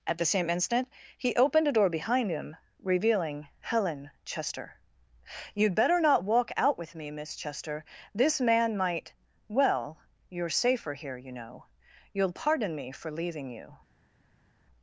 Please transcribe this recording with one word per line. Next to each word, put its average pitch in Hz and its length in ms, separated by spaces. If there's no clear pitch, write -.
At 165 100
the 165 80
same 175 240
instant 233 400
he - 200
opened 294 320
a 285 40
door 214 160
behind 208 440
him, 147 260
revealing 185 680
Helen 156 500
Chester. - 500
"You'd 202 220
better 302 240
not 285 240
walk 226 340
out 247 220
with 170 160
me, 151 160
Miss 151 240
Chester. 151 500
This 277 260
man 233 360
might 180 360
well, 160 520
you're 175 180
safer 233 460
here, 135 240
you 127 160
know. 113 320
You'll 196 180
pardon 247 420
me 135 180
for 156 200
leaving 156 380
you." 110 260